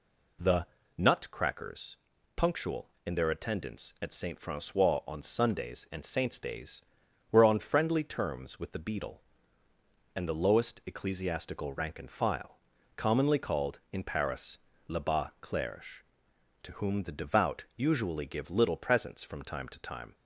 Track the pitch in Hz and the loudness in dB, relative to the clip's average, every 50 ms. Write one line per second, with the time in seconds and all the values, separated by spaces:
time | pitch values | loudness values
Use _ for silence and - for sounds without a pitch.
0 | _ _ _ _ _ _ _ - 85 92 90 87 87 _ _ _ _ _ _ - | _ _ _ _ _ _ _ 0 4 4 4 4 2 _ _ _ _ _ _ 4
1 | 92 120 170 - - - - - - 69 - - - 50 50 - - - - _ | 4 4 4 4 -2 -14 -4 0 0 0 0 -4 -10 -10 -10 -10 -12 -14 -14 _
2 | _ _ _ _ _ _ _ - - 175 170 - - 90 69 58 - _ _ _ | _ _ _ _ _ _ _ 0 0 2 0 -2 -4 -4 -4 -4 -8 _ _ _
3 | _ 90 90 82 82 80 80 - - 113 110 95 - 62 57 - - - - _ | _ -4 0 2 2 2 0 -2 -2 -4 -4 -2 -4 -6 -8 -8 -10 -12 -8 _
4 | - - - - - 87 - - - - 76 73 - - - 98 95 87 78 67 | -8 -6 -6 -6 -6 -6 -6 -8 -8 -6 -6 -6 -6 -4 2 4 4 6 4 2
5 | - - 76 76 76 - - - 117 117 101 73 60 60 60 - - _ - 78 | -2 -6 -8 -6 -6 -6 0 2 2 2 2 0 -4 -6 -8 -10 -12 _ -10 -10
6 | - - - 135 131 117 - - - 64 57 - - - - - _ _ _ _ | -8 -2 -2 0 0 0 -2 -4 -6 -6 -8 -6 -8 -10 -12 -12 _ _ _ _
7 | _ _ _ _ _ _ - 113 113 110 107 107 - - - 147 160 160 165 160 | _ _ _ _ _ _ 8 8 8 8 6 2 0 2 2 2 4 4 2 0
8 | 151 - - - 104 80 67 64 65 - - - 82 - - 80 80 107 110 98 | 0 -2 -2 -2 -2 -2 -2 -6 -10 -14 -8 -10 -10 -8 -8 -6 -4 -4 -4 -4
9 | - 57 - - _ _ _ _ _ _ _ _ _ _ _ _ _ _ _ _ | -4 -8 -10 -14 _ _ _ _ _ _ _ _ _ _ _ _ _ _ _ _
10 | _ _ _ 95 90 80 80 80 87 98 107 117 117 - - - _ 92 - - | _ _ _ -4 -2 0 0 4 6 6 6 6 6 2 -6 -8 _ -12 -12 -4
11 | - 98 95 90 92 90 85 82 - - - - 80 71 - - 78 80 - - | -4 -2 -2 0 0 -2 -2 -2 -4 -6 -6 -4 -4 -6 -4 -4 -4 -4 -6 -10
12 | 69 - - - 123 107 82 67 - - - _ _ _ _ _ _ _ _ - | -14 -14 -4 0 0 0 0 -2 -6 -12 -18 _ _ _ _ _ _ _ _ -2
13 | - 110 110 127 139 147 151 139 - - 82 73 71 71 - - _ _ - 95 | 2 4 4 4 4 4 2 2 2 0 0 0 0 -2 -4 -8 _ _ -8 -6
14 | 92 - - 78 73 67 64 - - - - - _ _ _ _ _ - 80 82 | -6 -2 0 0 0 0 -2 -4 -6 -10 -10 -12 _ _ _ _ _ -4 -4 -2
15 | 73 - 78 78 69 - _ _ - - - 80 65 57 50 50 - - - - | 0 2 2 2 0 -2 _ _ -8 -4 -2 -2 -2 -2 -6 -10 -14 -16 -16 -16
16 | _ _ _ _ _ _ _ _ _ _ _ _ - - 85 - 107 98 98 101 | _ _ _ _ _ _ _ _ _ _ _ _ -16 -14 -6 -4 -2 0 0 0
17 | 92 - 76 73 80 71 - 107 95 76 64 - - _ _ - 127 151 160 123 | -2 -4 -6 -6 -4 2 4 4 4 4 0 -4 -12 _ _ -2 0 2 2 2
18 | 113 87 80 76 73 69 - 76 73 - 82 104 117 98 82 - - - 123 117 | 0 0 0 -2 -4 -4 -4 -6 -6 0 4 4 4 4 4 -2 2 2 2 2
19 | - - - - - - - 73 69 - - 71 65 64 - - - - 73 60 | 2 -4 -10 -12 -12 -10 -10 -10 -8 -8 -8 -8 -8 -10 -12 -14 -10 -10 -10 -10
20 | 60 52 50 _ _ | -10 -14 -18 _ _